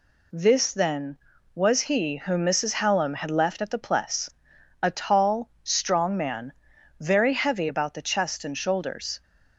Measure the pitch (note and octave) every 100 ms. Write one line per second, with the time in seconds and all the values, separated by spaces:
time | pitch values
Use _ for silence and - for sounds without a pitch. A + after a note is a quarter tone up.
0 | _ _ _ E3 G3 C4 - G3 E3+ D3
1 | C#3+ D3 _ _ _ E3+ G3 B3 - C#4
2 | D#3 C#3+ - F3+ F3 F#3 A3+ - G#3+ G3
3 | D3 C#3+ D#3 D#3 D#3+ - G#3 A#3+ - D3+
4 | - - - _ _ - - _ F3+ -
5 | - G3 G3 A3 A#3+ _ - - - F3
6 | F3 G3 C#3+ A#2 B2 - _ _ _ _
7 | D#3 G3 A#3+ C4 C#4+ G#3+ D#3 C#3+ D3 D#3
8 | - - F3+ - D3+ C#3+ F#3 F#3+ D#3+ -
9 | - - _ _ _